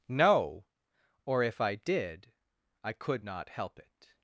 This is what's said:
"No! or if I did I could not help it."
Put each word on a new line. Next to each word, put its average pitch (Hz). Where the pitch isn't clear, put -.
"No! 123
or 131
if 117
I 104
did 104
I 107
could 120
not 95
help -
it." -